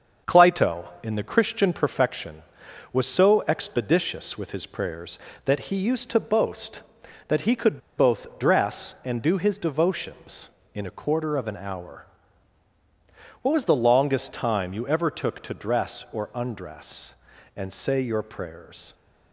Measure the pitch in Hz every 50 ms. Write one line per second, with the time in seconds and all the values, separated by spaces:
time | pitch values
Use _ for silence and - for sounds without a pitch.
0 | _ _ _ _ _ - - 175 175 180 175 - 110 92 82 85 87 - - -
1 | - 113 110 107 101 - - 233 214 - - - 202 185 170 - - 139 - -
2 | 131 - - - - 85 76 78 - _ _ - - - - - - - - 127
3 | 127 - - - 185 202 214 208 - - 156 - - - - 123 110 - 113 107
4 | - - - 82 - - - - 101 - - 95 - - - - 101 90 80 82
5 | 85 - - - - - - - _ - 139 - - - 190 196 185 226 262 233
6 | - - - 185 156 - 214 226 165 92 87 - - - - - - _ _ _
7 | - - - - - - 147 151 - - 247 - - - 151 127 _ _ _ -
8 | 143 123 117 - - - - - 123 151 190 151 107 104 - - - - - -
9 | - 127 123 117 110 151 196 180 165 208 196 - - 160 131 147 165 185 180 -
10 | - - 73 - - - - - - - _ _ _ _ _ 104 101 92 - -
11 | - 147 151 160 156 156 147 139 117 110 101 90 98 98 95 90 90 85 71 -
12 | - _ _ _ _ _ _ _ _ _ _ _ _ _ _ _ _ _ _ _
13 | _ _ _ - - - - _ _ 262 311 320 233 - 151 127 117 120 120 131
14 | 143 143 135 123 - - - - - 117 110 101 92 90 95 107 120 135 151 151
15 | 170 156 - - - 120 - - - - 87 78 - 104 120 117 98 - - -
16 | - - - 113 104 - - 120 123 123 110 95 92 78 78 76 - - - -
17 | - - - _ _ _ - - - - _ - 98 95 - - - - 135 135
18 | 131 120 110 107 107 - - - 92 82 82 85 85 76 - - - - - _
19 | _ _ _ _ _ _